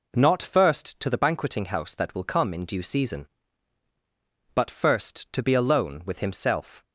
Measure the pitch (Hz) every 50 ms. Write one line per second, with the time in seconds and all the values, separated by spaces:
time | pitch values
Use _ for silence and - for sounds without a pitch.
0 | _ _ - 120 131 151 185 180 - - - 190 190 170 143 - - - - _
1 | - 127 120 - 139 151 165 - - 135 - 110 98 - - 82 78 - - -
2 | 90 - - 95 87 - - 170 151 101 87 85 90 - 98 92 87 - - 139
3 | 135 113 - 73 71 _ _ _ _ _ _ _ _ _ _ _ _ _ _ _
4 | _ _ _ _ _ _ _ _ _ _ _ 127 120 - - - - 156 127 104
5 | - - - - - _ - - 117 131 131 127 123 127 151 139 95 76 69 76
6 | 87 95 90 - 101 98 95 - - 127 107 78 - - - - _ _